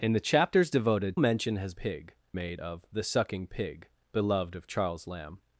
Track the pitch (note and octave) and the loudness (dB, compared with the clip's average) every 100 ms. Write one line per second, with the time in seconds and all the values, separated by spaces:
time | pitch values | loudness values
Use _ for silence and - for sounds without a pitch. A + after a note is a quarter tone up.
0 | A2+ A2 - D3+ E3+ F#3 E3+ C3+ A2+ G#2+ | 2 2 4 4 6 4 4 2 4 2
1 | G2 F#2+ B2+ A2+ A#2+ G#2 F#2+ F2+ G#2+ D2+ | 0 2 2 2 0 -2 -4 -6 -6 -6
2 | E2 _ _ F#2 F2 F2 E2+ E2+ _ G#2+ | -12 _ _ -8 -6 -6 -8 -10 _ -6
3 | G#2 B2 G#2+ G2 F2+ - F#2 D2+ - _ | 0 0 0 -4 -6 -6 -6 -8 -18 _
4 | _ A2 G#2 G2 F2 E2+ - - F#2 E2+ | _ 0 2 2 0 -8 -6 -2 -2 -2
5 | - F2 D#2 F#2 _ | -8 -10 -10 -14 _